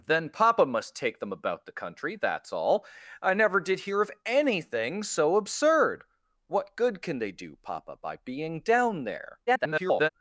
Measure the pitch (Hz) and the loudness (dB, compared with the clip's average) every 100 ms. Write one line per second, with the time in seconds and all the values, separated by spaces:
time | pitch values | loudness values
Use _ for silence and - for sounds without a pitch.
0 | - 160 160 - 226 226 147 117 - - | 0 0 0 2 4 6 4 2 -4 -4
1 | 123 - 101 90 98 85 - - 90 87 | -4 -4 -8 -4 -4 -4 -8 -12 -12 -8
2 | 147 214 101 78 - 90 90 196 - - | -10 -4 -2 -2 -6 -2 0 0 -2 -20
3 | - - 190 190 214 190 175 190 - 202 | -20 -4 -2 2 2 2 0 -4 -2 -2
4 | 208 - 214 262 294 196 - 117 117 190 | -2 -4 0 2 2 0 -2 -2 -2 -4
5 | 208 - 151 202 196 - 302 320 208 87 | -4 2 4 4 0 2 4 4 2 0
6 | - _ _ _ _ 165 - - 240 190 | -14 _ _ _ _ -4 -4 0 0 0
7 | - 135 107 87 85 69 - 82 78 69 | -6 -4 -6 -8 -16 -14 -10 -10 -10 -10
8 | 80 80 - 131 156 160 - 240 240 180 | -10 -10 -10 -8 -6 -4 2 4 2 -2
9 | 113 82 - - - 254 143 156 185 151 | -6 -8 -12 -8 0 0 2 -2 0 2
10 | 156 _ | 2 _